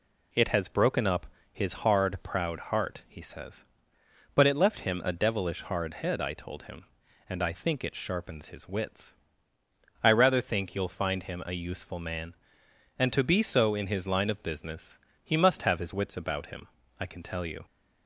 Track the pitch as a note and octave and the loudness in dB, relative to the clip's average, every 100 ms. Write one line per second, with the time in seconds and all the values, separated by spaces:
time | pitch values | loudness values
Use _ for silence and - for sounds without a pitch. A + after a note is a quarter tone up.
0 | _ _ _ - A2+ G#2+ F#2 - A#2+ - | _ _ _ 0 2 2 0 2 2 4
1 | G#2 F2+ - _ _ - F#2+ - A2 G2+ | 2 0 -2 _ _ -4 -4 0 4 4
2 | G2 F2 - F#2+ E2+ E2 - A2 E2+ - | 4 -2 -4 -2 -2 -4 -2 -2 -2 -8
3 | _ - - - B1+ - _ _ _ _ | _ -14 -12 -12 -14 -16 _ _ _ _
4 | _ _ _ - C#3 C#3+ G3 - - F2+ | _ _ _ 4 4 6 2 2 -2 -2
5 | F2 F2 G#2+ A2+ F2+ E2 - F2+ E2 - | -2 2 2 2 -2 -4 -4 -4 -4 -4
6 | E3+ C3 C#2+ D2 - D2+ - C#2+ - _ | -4 -2 -4 -6 -10 -10 -10 -16 -18 _
7 | _ _ _ F2+ E2+ E2+ E3+ D3+ E2 - | _ _ _ -2 -2 0 -4 -2 -6 -8
8 | - F2+ - D#2+ - - - G2+ A2 - | -6 -6 -6 -12 -12 -16 -6 -6 -6 -10
9 | - _ _ _ _ _ _ _ _ _ | -20 _ _ _ _ _ _ _ _ _
10 | A#2 A2 C3 C3 - G#2 F#2+ G2 F#2 - | 6 8 6 4 0 -2 -2 -2 -4 0
11 | F#2+ F#2+ - F2 - F2+ F2 F2+ - F2+ | 0 0 -4 -8 -6 -4 -4 -6 -6 -8
12 | E2 E2 E2 - _ _ _ _ _ - | -6 -6 -8 -12 _ _ _ _ _ -2
13 | B2+ C#3 C3 F#3+ A3 C3 A2 G#2 G2 G2+ | 0 2 2 2 4 4 4 2 -2 -2
14 | F2+ F#2+ G2+ G#2 E2+ D#2+ E2 D#2+ - - | 0 0 0 -2 -6 -6 -8 -10 -12 -18
15 | _ _ _ D#3+ F3+ - G#2+ E2+ F2 G2 | _ _ _ 4 4 4 0 2 -2 -4
16 | G2+ - E2+ D2+ - C#2+ - _ _ _ | -4 -4 -4 -4 -6 -14 -16 _ _ _
17 | F#2 F2+ - F2+ E2+ D#2 - _ _ _ | -10 -10 -6 -4 -4 -8 -14 _ _ _